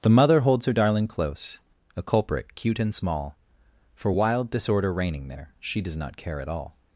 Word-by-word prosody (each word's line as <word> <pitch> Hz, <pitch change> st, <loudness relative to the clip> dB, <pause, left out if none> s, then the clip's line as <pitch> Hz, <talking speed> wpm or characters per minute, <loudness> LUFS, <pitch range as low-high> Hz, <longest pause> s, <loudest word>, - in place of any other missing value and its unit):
The 110 Hz, -, +4 dB
mother 145 Hz, +8 st, +9 dB
holds 130 Hz, -3 st, +3 dB
her 130 Hz, -, +2 dB
darling 105 Hz, -1 st, +3 dB
close 80 Hz, -10 st, -5 dB, 0.4 s
A -, -, -5 dB
culprit, -, -, -1 dB
cute 115 Hz, 0 st, -2 dB
and 110 Hz, -1 st, 0 dB
small 75 Hz, -7 st, -3 dB, 0.6 s
For 100 Hz, -, -2 dB
wild 115 Hz, +5 st, +1 dB
disorder 100 Hz, -5 st, +1 dB
reigning 85 Hz, -7 st, -4 dB
there 65 Hz, -, -15 dB
She 105 Hz, -, -4 dB
does 85 Hz, -5 st, -6 dB
not 75 Hz, -5 st, -8 dB
care 70 Hz, -2 st, -8 dB
at 65 Hz, -, -9 dB
all. 80 Hz, -3 st, -8 dB
105 Hz, 190 wpm, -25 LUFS, 80-115 Hz, 0.6 s, mother